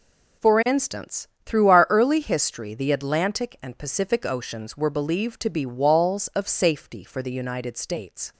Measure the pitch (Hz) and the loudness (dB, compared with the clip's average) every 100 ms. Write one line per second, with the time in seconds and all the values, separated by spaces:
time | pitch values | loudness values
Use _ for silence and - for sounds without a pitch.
0 | _ _ _ _ 226 214 233 269 - 104 | _ _ _ _ 4 4 4 0 -2 -10
1 | - - - _ - 220 202 180 170 214 | -10 -12 -14 _ -4 4 8 8 8 4
2 | 254 311 - 151 - - 107 113 139 139 | 4 2 0 -2 -2 -6 -10 -4 -2 0
3 | 139 156 190 202 240 - 131 - 143 - | 0 0 0 -4 -8 -10 -14 -12 -8 -4
4 | 190 233 - 127 - 113 110 - 151 147 | -2 -2 -2 -6 -6 -10 -10 -4 -2 -2
5 | 147 180 233 - 220 160 131 123 143 160 | -2 -2 -4 -4 -4 -4 -6 0 4 4
6 | 175 202 - 196 196 - 175 151 _ 107 | 2 -2 -4 -6 -6 0 0 0 _ -16
7 | 90 135 127 127 127 123 123 - - 127 | -10 -8 -6 -6 -6 -6 -8 -10 -8 -8
8 | 95 - - | -8 -14 -14